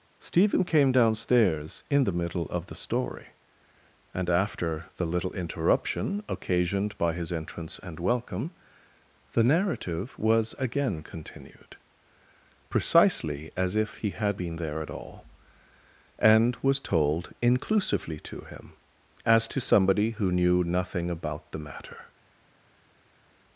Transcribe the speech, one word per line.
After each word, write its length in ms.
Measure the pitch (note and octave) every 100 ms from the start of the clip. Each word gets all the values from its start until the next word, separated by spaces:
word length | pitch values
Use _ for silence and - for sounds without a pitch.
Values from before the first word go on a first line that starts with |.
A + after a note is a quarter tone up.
| _ _
Stephen 440 | - E3+ G3+ -
came 280 | F3 D#3 C#3
downstairs 920 | B2+ A2+ A2 - B2 G2+ D#2 D#2 - _
in 140 | C#3+
the 80 | A2
middle 340 | F2 E2+ F2 E2
of 200 | F2 F2+
the 80 |
story, 520 | F#2 - A#2+ B2+ - - _ _ _ _ _ _ _ _
and 160 | F#2 F2+
after 560 | F2 G#2 - E2+ D#2 - -
the 80 |
little 260 | E2+ F2 F#2
interruption 920 | G#2 E2+ - E2 C3 - F2 G#2 F#3 -
occasioned 720 | F#2+ - F2+ F2 G2 G2+ -
by 160 | E2+
his 180 | E2 E2
entrance 480 | E2 D#2 - E2 -
and 200 | F#2 D#2+
welcome, 520 | F2+ A#2+ - F#2 D#3 _ _ _ _ _ _ _ _
the 100 | -
narrative 760 | A2+ D#3+ G3+ C3 - E2 A#2 -
was 340 | A2 A2+ A2 -
again 420 | C3 C#3 C#3 D#2+
continued, 760 | - E2 D#2+ D#2 C2+ - - - _ _ _ _ _ _ _ _ _
precisely 840 | A2 - E3+ G3 - D#2 D2 D#2
as 200 | - F#2
if 220 | G#2 G#2+ -
he 140 | G#2
had 300 | - G#2 G2+
been 200 | F2 E2
there 240 | D#2+ D#2
at 100 | D#2
all, 380 | - - G2+ - - _ _ _ _ _ _ _ -
and 380 | A2 A2 A#2 B2
was 220 | C3+ C3+
told 540 | - E2+ D2 D#2+ - -
inclusively 760 | A#2+ B2 - G#3+ - F#2 - D#2
to 220 | - -
him, 340 | - D#2+ D#2 - _ _ _ _
as 220 | - A2+ -
to 140 | C3+
somebody 500 | - G#2+ F#2+ F#2+ A2+
who 200 | G#2+ G2
knew 320 | F2+ F2 F2+
nothing 460 | E2+ F2+ F2+ F2+ F2
about 420 | E2+ D#2 D2+ _
the 80 | E2+
matter. 480 | D2+ - - - - _ _ _ _ _ _ _ _ _ _ _ _ _ _